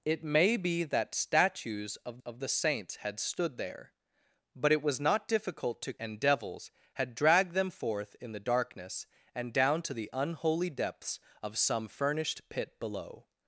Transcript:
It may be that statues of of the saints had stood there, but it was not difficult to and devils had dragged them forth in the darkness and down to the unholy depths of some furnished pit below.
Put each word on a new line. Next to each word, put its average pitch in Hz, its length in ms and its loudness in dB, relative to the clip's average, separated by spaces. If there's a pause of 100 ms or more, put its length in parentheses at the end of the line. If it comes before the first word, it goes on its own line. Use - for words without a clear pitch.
It 156 200 0
may 160 340 6
be 170 260 0
that 127 300 0
statues 117 840 0
of 123 240 -10
of 123 240 -10
the 135 80 -4
saints 127 480 -2
had 104 220 -6
stood - 380 -2
there, - 360 -8 (640)
but 147 180 2
it 147 100 2
was 135 180 0
not 170 280 2
difficult 170 520 -2
to 131 180 -6
and 110 200 -6
devils 120 520 0 (240)
had 127 200 -4
dragged 170 380 4
them 190 160 0
forth 107 500 -4
in 113 140 -8
the 104 80 -6
darkness 117 640 -2 (260)
and 120 200 -6
down 139 300 4
to 139 100 -6
the 110 180 -4
unholy 165 580 0
depths 117 500 -6 (220)
of 107 160 -6
some 113 300 0
furnished 147 640 -2
pit - 300 -6
below. 101 480 -6 (200)